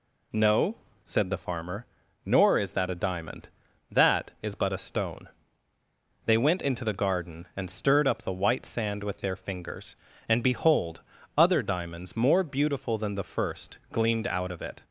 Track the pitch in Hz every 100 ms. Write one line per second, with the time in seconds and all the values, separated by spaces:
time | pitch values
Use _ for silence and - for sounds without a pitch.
0 | _ _ _ 110 107 107 170 226 _ _
1 | - 120 92 92 - 85 85 98 - _
2 | _ _ 95 131 202 135 98 - 92 87
3 | 95 87 80 - - _ _ _ _ 107
4 | 151 95 - _ 107 95 98 95 - 113
5 | 92 80 - _ _ _ _ _ _ _
6 | _ _ - 113 135 185 - 127 110 95
7 | 98 92 85 80 - - 90 - 139 143
8 | 139 117 - 92 101 127 - - 107 101
9 | 101 - 98 92 - 92 85 101 - -
10 | _ - - 113 120 123 165 135 85 82
11 | _ - - - 175 170 101 90 85 85
12 | 90 - 123 180 165 131 147 139 - 110
13 | 104 98 - - 95 85 - - _ 117
14 | 113 113 107 92 92 85 85 - _